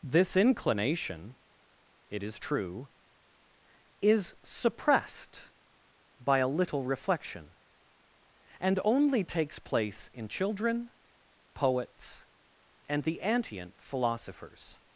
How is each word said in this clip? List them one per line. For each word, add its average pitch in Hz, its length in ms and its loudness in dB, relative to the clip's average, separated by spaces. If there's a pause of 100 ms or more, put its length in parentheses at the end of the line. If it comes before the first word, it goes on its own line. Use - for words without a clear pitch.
This 160 320 4
inclination, 123 1000 2 (720)
it 101 140 -4
is 104 160 -6
true, 110 500 -4 (1120)
is 208 400 4
suppressed - 1080 -2 (680)
by 135 200 2
a 131 80 2
little 151 340 0
reflection, 131 720 -4 (1080)
and 190 240 2
only 269 400 4
takes 160 360 -4
place 107 520 -2
in 113 160 -10
children, 220 640 -2 (640)
poets, - 720 -2 (640)
and 147 140 0
the 160 180 -2
antient 143 580 -4
philosophers. - 1040 -4 (140)